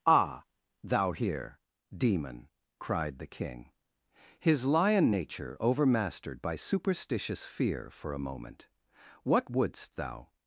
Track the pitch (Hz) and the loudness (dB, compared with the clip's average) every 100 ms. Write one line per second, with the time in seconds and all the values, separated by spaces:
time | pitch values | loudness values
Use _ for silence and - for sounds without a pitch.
0 | - 151 82 65 _ _ _ _ 82 117 | 6 6 4 -6 _ _ _ _ -2 0
1 | 92 85 107 73 57 - _ _ _ 92 | 0 0 -2 -2 -8 -14 _ _ _ 0
2 | 123 92 69 60 52 _ _ _ - 92 | 2 2 -2 -10 -16 _ _ _ -4 -2
3 | 78 67 78 - 76 62 60 _ _ _ | -2 -6 -14 -8 -8 -8 -16 _ _ _
4 | _ _ - _ 165 147 131 156 196 214 | _ _ -20 _ 2 2 4 4 4 4
5 | 143 101 80 - 65 67 117 127 139 117 | 4 2 -2 -8 -10 0 0 4 4 4
6 | 95 - - 65 82 82 - 190 - 180 | 0 -4 -10 -6 -4 -4 -2 -2 0 -4
7 | - 113 - 98 - - 120 69 55 - | -2 -4 -2 -6 -8 -2 -2 -2 -8 -10
8 | 78 71 69 65 57 53 - _ _ _ | -6 -4 -4 -6 -12 -16 -20 _ _ _
9 | - - 127 202 - 127 82 - - - | -20 -10 0 0 0 0 0 -2 -14 -8
10 | 67 58 62 _ | -8 -8 -16 _